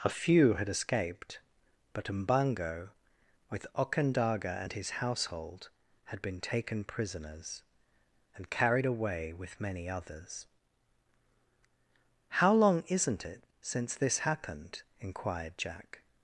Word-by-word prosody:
A - - +4
few 165 -9 +7
had 100 - -3
escaped; 85 -2 -2 0.5
but - - -7
Mbango, 100 -5 0 0.6
with - - -7
Okandaga 115 - +1
and 95 0 -7
his 100 -2 -5
household, 90 -8 -4 0.4
had - - -10
been 95 -3 -6
taken 110 0 -3
prisoners, 80 -7 -7 0.7
and - - -14
carried 120 +2 +4
away 105 -10 -2
with 90 +1 -13
many 90 -4 -6
others. 90 -3 -9 1.8
"How 185 +3 +6
long 200 -6 +7
isn't 150 - +1
it - - -13 0.2
since 120 -1 -3
this 135 -4 +2
happened?" 90 - -4 0.2
inquired 85 -3 -6
Jack. - - -8
100 Hz, 110 wpm, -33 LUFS, 90-125 Hz, 1.8 s, few